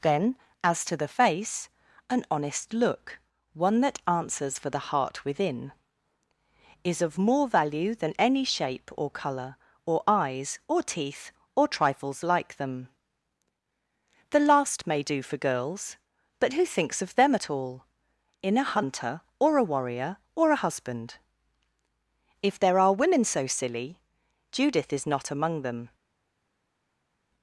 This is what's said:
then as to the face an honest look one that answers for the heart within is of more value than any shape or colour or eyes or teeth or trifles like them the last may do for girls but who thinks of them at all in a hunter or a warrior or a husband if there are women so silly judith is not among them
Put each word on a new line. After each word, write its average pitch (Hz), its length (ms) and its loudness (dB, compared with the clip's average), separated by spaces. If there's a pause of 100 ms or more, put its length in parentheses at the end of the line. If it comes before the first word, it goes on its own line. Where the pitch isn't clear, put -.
then 165 340 2 (280)
as 170 220 0
to 170 120 -4
the 147 100 -2
face 214 600 0 (400)
an 247 200 0
honest 147 440 -4
look 226 460 -2 (340)
one 196 280 2
that 269 260 -2
answers 156 520 -2
for 143 100 -6
the - 220 -4
heart - 320 -2
within 139 480 -4 (1120)
is 175 180 -2
of 160 160 -2
more 254 300 2
value 165 460 0
than 160 240 -4
any 262 260 2
shape - 540 -4
or 143 120 -2
colour 131 460 -6 (300)
or 160 220 0
eyes 143 600 0
or 339 140 0
teeth - 500 -8 (240)
or - 120 4
trifles 139 560 -2
like 170 340 0
them 127 320 -6 (1400)
the 294 80 6
last 294 480 4
may 151 160 0
do 143 180 -2
for - 160 -8
girls 135 600 -4 (420)
but 254 140 2
who 339 120 2
thinks - 360 -2
of 185 140 -8
them 262 200 6
at - 180 -2
all 131 340 -6 (560)
in 196 160 2
a 269 60 2
hunter 143 580 -4 (180)
or 294 180 4
a 262 60 4
warrior 135 540 -2 (180)
or 320 160 4
a 294 120 2
husband 120 540 -6 (1200)
if 196 180 -2
there 185 200 6
are 190 140 6
women 269 320 4
so 135 220 -2
silly 127 520 -6 (540)
judith 254 400 0
is 139 120 -4
not 143 260 -2
among 151 320 -2
them 120 260 -6 (1500)